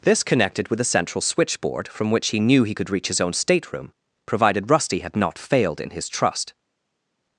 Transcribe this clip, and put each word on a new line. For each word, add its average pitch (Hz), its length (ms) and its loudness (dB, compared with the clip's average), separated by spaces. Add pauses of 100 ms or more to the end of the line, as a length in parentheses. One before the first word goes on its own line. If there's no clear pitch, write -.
This 202 200 2
connected 110 460 2
with 113 120 -2
a 127 100 -2
central 90 300 0
switchboard - 680 -2
from 107 220 -4
which 110 200 0
he 110 100 -2
knew 123 240 6
he 107 100 -2
could 92 160 -4
reach 95 180 -2
his 92 140 -2
own 87 120 0
stateroom - 580 -2 (340)
provided 104 460 2
Rusty 139 280 2
had 87 160 -10
not 98 220 0
failed 95 420 0
in - 120 -8
his 85 180 -8
trust. - 440 -4 (840)